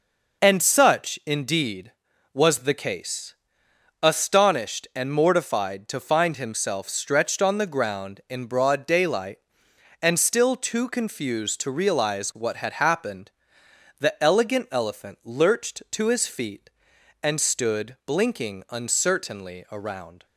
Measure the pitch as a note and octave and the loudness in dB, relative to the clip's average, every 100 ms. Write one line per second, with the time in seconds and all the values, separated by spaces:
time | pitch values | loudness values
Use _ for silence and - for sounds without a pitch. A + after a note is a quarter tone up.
0 | _ _ _ _ G3 F#3+ - - C4 A#2+ | _ _ _ _ 4 6 4 6 6 6
1 | - - - D3 C3 E3 B2+ F#2+ G2 _ | -4 -10 -4 -4 0 0 0 -6 -12 _
2 | _ _ _ C3 E3 - B2+ C#3 C3+ F#2 | _ _ _ 4 4 4 -2 -2 -4 -6
3 | - - - _ _ _ _ _ _ _ | -8 -12 -12 _ _ _ _ _ _ _
4 | D#3+ D#3 - G3 G3+ D3 G#2 - - C3 | 2 2 2 4 6 2 -4 -10 -10 -6
5 | C3 D3 E3 F3 - A2 F#2+ G2 G#2 C3 | -2 4 4 4 0 -4 -2 -8 -10 -10
6 | - D#3 F3 C3+ A#2+ G#2+ A#2+ G2 - - | 0 2 2 -2 -8 -6 -4 -4 -6 -8
7 | - C#3+ E3 - G3 G#3 G3+ C#3 A2 G2+ | 0 0 2 0 0 0 -2 -2 -2 -2
8 | G2 F#2+ _ B2+ A#2 B2 C3+ C#3+ C3 E3+ | -10 -14 _ -10 -4 0 2 2 2 2
9 | F3+ G#2+ F#2+ - _ _ _ _ _ _ | 2 -2 -6 -14 _ _ _ _ _ _
10 | E3 E3+ - A#3 B3 B3 - A#3 B3 B3 | 0 2 0 2 2 0 -4 -4 -2 -4
11 | A3 - C#3 A2+ G#2+ - C#3 C3+ G3 D#3 | -6 -4 -4 -4 -4 -6 -6 -2 0 2
12 | G#2+ G2+ G2+ A2 A2+ - A#2 - D3 E3 | 0 -2 -6 0 -2 0 -6 2 2 2
13 | G#2 F#2+ G2 _ _ _ _ _ - _ | -4 -10 -16 _ _ _ _ _ -20 _
14 | - - D3+ G3+ A3+ C4 - B2+ A2 - | -2 2 4 4 2 -2 -2 -2 -2 -6
15 | G2+ F#2 A#2 B2 F3 A#3 - - - - | -16 -16 -12 2 4 4 -4 -12 -10 -2
16 | G#3+ A#3+ - - A2 G2 _ _ _ _ | 0 0 -2 -4 -8 -8 _ _ _ _
17 | _ _ D3+ D3+ - - A#2 G#2+ A2 B2+ | _ _ -4 0 -2 0 0 -2 -6 -12
18 | - D#3 A#3+ A3+ A2 G2 - A#2+ A#2+ - | -4 0 0 -2 -8 -8 -12 -10 -2 0
19 | F3+ F#3 - G2+ F#2 F2+ F2 G#2+ G#2 F#2+ | 0 -2 -4 -12 -12 -14 -14 -10 -8 -10
20 | E2+ F2 _ | -14 -20 _